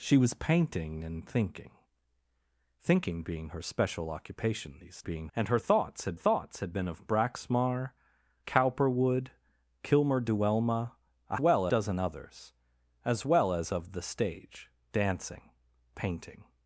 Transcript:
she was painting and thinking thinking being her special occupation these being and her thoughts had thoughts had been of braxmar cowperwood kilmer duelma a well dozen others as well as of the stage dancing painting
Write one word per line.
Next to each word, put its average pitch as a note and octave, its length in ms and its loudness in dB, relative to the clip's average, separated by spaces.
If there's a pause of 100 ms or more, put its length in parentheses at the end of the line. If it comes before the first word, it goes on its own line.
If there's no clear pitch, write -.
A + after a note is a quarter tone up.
she C#3+ 140 6
was B2 160 6
painting E2 680 0
and D#2+ 260 -8
thinking - 440 -2 (1040)
thinking B2 420 0
being D#2+ 280 -6
her E2 120 -10
special - 480 -2
occupation D#2+ 720 -6
these - 220 -20
being D#2+ 360 -6
and A2+ 100 0
her A#2 120 2
thoughts - 480 0
had F2 120 -4
thoughts - 460 -2
had F2+ 120 -6
been F2+ 160 -2
of F#2+ 180 -8
braxmar B2 880 -2 (560)
cowperwood B2+ 840 2 (520)
kilmer C#3+ 380 4
duelma A2+ 720 0 (360)
a F#2+ 100 -4
well C3+ 280 4
dozen G#2 300 0
others D#2+ 560 -6 (500)
as A#2+ 220 -2
well C3 280 4
as E2+ 180 -2
of F2 220 -4
the F2+ 100 -6
stage - 680 -6 (220)
dancing - 580 -2 (460)
painting E2+ 480 -6 (220)